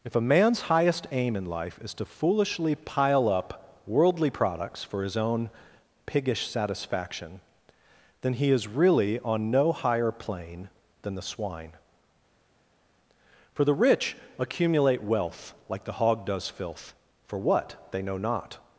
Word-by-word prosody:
If 120 - -11
a 120 - +4
man's 185 - +5
highest 165 0 +3
aim 125 -3 0
in 95 -2 -4
life 85 -1 -6
is - - -8
to - - -6
foolishly 170 -3 +1
pile 140 -4 +2
up 95 -1 -4
worldly 165 -2 +3
products 130 - -3
for 100 -1 -5
his 100 +3 -5
own 115 0 -1 0.6
piggish 130 -7 0
satisfaction, 95 -4 -5 0.8
then 130 -1 -1
he 140 +2 +1
is 120 -6 +2
really 125 - +4
on 110 -1 -1
no 140 +6 +4
higher 115 -4 +1
plane 90 -4 -10 0.3
than 100 -2 -6
the 95 - -8
swine; 90 -6 -7 1.8
for 145 - +1
the 145 0 +4
rich - - +4 0.2
accumulate 140 0 +2
wealth 90 - -3 0.2
like - - -6
the - - -6
hog 115 0 +1
does 95 -3 -3
filth, - - -10 0.3
for - - -7
what, - - 0 0.2
they 95 - -3
know 95 0 -4
not. 115 +5 -4
115 Hz, 145 wpm, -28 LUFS, 100-140 Hz, 1.8 s, man's